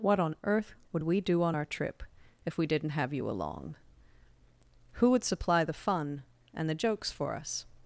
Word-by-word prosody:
What 205 -1 +5
on 160 -3 +1
earth 210 +1 +1 0.2
would 165 -2 -1
we 170 +5 +3
do 175 -3 +3
on 165 -2 +2
our 150 -1 -1
trip - - -5 0.4
if 170 - -5
we 165 - +3
didn't 155 0 +1
have 145 -2 -1
you 135 - -2
along? - - -6 1.2
Who 240 - +6
would 250 -2 +5
supply 170 -3 +3
the 160 - -3
fun 150 -6 -2 0.3
and 160 -1 -2
the 155 - +1
jokes 215 +5 0
for - - -3
us?" - - -4
165 Hz, 190 wpm, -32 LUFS, 155-200 Hz, 1.2 s, Who